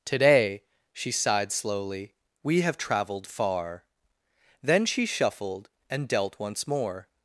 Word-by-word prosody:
"Today," 135 -8 +6 0.3
she - - -6
sighed 100 -1 +2
slowly, 100 -1 -4 0.3
"we 165 +5 +3
have 165 -5 0
traveled 100 -1 -2
far." 90 -3 -4 0.8
Then 175 - +5
she 240 +2 +2
shuffled 100 - -2 0.2
and 135 0 -4
dealt 100 -3 -1
once 105 0 -4
more. 95 -10 -4
105 Hz, 125 wpm, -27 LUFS, 95-140 Hz, 0.8 s, Today